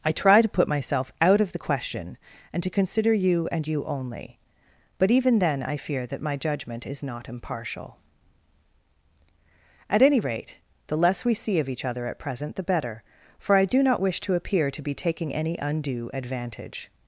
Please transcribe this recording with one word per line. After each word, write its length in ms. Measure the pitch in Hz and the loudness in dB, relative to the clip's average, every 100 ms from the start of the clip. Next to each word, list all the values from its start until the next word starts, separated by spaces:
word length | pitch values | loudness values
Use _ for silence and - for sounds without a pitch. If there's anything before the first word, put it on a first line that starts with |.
I 80 | 160 | 0
try 300 | 160 196 208 | 2 6 6
to 80 | 220 | 6
put 180 | - - | 2 2
myself 440 | 147 - 139 131 _ | 0 0 -2 -2 _
out 200 | 170 202 | 4 4
of 120 | 196 | 2
the 60 | - | -2
question 600 | - 139 - 107 85 131 - - - | -2 -2 -2 -8 -8 -14 -20 -20 -8
and 100 | 170 | -4
to 60 | 185 | 0
consider 440 | 202 190 - 214 | 0 2 2 2
you, 360 | 220 185 170 165 | 2 2 2 0
and 160 | 165 147 | -2 -2
you 160 | 151 | -4
only; 540 | - 139 127 117 - - _ _ _ _ _ _ | -2 -6 -6 -8 -12 -18 _ _ _ _ _ _
but 140 | 190 | 2
even 280 | 247 247 226 | 4 4 4
then 220 | 175 139 | 2 0
I 140 | 127 | -4
fear 320 | 147 - 135 123 | -6 -4 -6 -4
that 140 | - | -4
my 160 | 151 143 | -4 -2
judgment 500 | 156 147 - 120 104 | -2 -4 -6 -8 -6
is 160 | - | -6
not 240 | 139 120 117 | -6 -8 -10
impartial. 720 | 120 - 120 110 - - - _ _ _ _ _ _ _ _ _ _ _ _ - _ _ _ _ _ _ | -12 -8 -8 -8 -10 -12 -16 _ _ _ _ _ _ _ _ _ _ _ _ -20 _ _ _ _ _ _
At 120 | 214 | 4
any 200 | 269 277 | 6 6
rate, 360 | 143 110 - - _ _ - | 0 -4 -8 -20 _ _ -4
the 100 | 156 | 2
less 280 | 170 190 | 4 2
we 80 | 240 | 0
see 260 | 226 - 180 | 0 0 0
of 80 | 131 | 0
each 180 | 127 | -4
other 220 | 131 120 120 | -6 -4 -6
at 120 | - | -6
present 360 | 151 123 151 | -8 -6 -6
the 80 | - | -6
better, 400 | 175 175 131 110 _ _ _ _ | -2 -2 -2 -10 _ _ _ _
for 180 | - 196 | 2 4
I 80 | |
do 180 | 190 262 | 4 4
not 180 | 269 247 | 4 2
wish 200 | 190 - | 0 -2
to 140 | - | -2
appear 360 | 175 - 185 139 | -2 2 0 0
to 100 | - | -2
be 120 | 139 | -6
taking 420 | 143 175 165 156 | -2 -2 -2 -4
any 220 | 147 160 170 | -2 -4 -2
undue 520 | 147 156 143 123 120 | -2 -2 -2 -4 -4
advantage. 760 | 135 123 127 120 - 92 - - _ | -6 -6 -6 -6 -8 -10 -12 -16 _